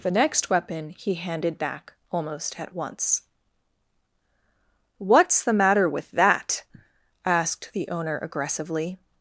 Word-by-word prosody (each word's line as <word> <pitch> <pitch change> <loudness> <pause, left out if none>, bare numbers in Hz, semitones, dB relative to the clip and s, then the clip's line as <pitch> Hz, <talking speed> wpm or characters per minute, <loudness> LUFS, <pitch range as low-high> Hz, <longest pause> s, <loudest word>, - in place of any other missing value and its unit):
The 185 - -1
next 240 +11 +2
weapon 170 -4 -2
he 195 - -3
handed 170 -2 -5
back 155 -2 -7 0.2
almost 155 -4 -5
at - - -11
once. - - 0 1.8
"What's 230 - +6
the 235 -3 +1
matter 195 -2 +5
with 145 - -7
that?" - - +3 0.6
asked 170 -2 0
the 195 - -5
owner 160 -3 -4
aggressively. 160 +4 -4
170 Hz, 115 wpm, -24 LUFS, 160-190 Hz, 1.8 s, What's